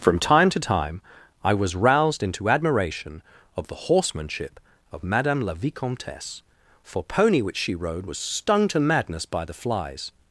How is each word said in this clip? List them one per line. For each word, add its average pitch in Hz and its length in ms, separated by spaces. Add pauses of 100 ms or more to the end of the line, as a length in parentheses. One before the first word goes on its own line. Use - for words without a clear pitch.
From 85 160
time 160 320
to 180 100
time 85 400 (440)
I 98 100
was 98 220
roused 139 480
into 95 260
admiration 107 720 (340)
of - 120
the - 180
horsemanship - 720 (320)
of - 120
Madame 135 380
la 95 120
Vicomtesse, 123 880 (440)
for - 180
pony 196 380
which 95 160
she - 180
rode 85 320
was 82 140
stung - 500
to 156 120
madness 143 440
by 85 220
the - 80
flies. 85 580 (180)